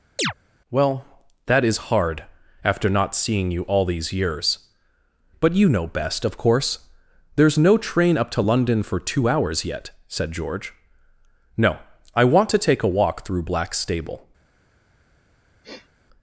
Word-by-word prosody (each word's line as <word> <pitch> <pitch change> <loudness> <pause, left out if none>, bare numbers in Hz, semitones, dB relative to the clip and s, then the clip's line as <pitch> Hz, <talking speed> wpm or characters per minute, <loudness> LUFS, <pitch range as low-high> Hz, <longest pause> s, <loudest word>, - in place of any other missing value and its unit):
Well, 135 0 +1 0.4
that 125 +2 +4
is 110 -2 0
hard. 85 -9 0 0.4
After - - +1
not 100 0 0
seeing 95 -6 -1
you 90 +1 -4
all 100 +1 +1
these 85 -3 -4
years. 95 -5 -1 0.7
But 165 +2 +4
you 200 +1 +5
know 90 - +1
best, - - -4
of - - -3
course!' 120 +4 +2 0.6
There's 155 +1 +5
no 190 +8 +7
train 175 -6 +2
up 120 -3 -1
to 120 - -1
London 115 0 +2
for 90 -3 -5
two - - -1
hours - - 0
yet,' - - -8 0.2
said 80 - -5
George.' - - -7 0.8
No; - - +2 0.4
I 120 +1 +5
want 190 +11 +5
to 210 - +4
take 150 -8 +2
a 90 - +1
walk 105 - 0
through 90 -4 -4
Black 85 0 -4
stable.' 85 -4 -5
115 Hz, 145 wpm, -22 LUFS, 90-140 Hz, 0.8 s, no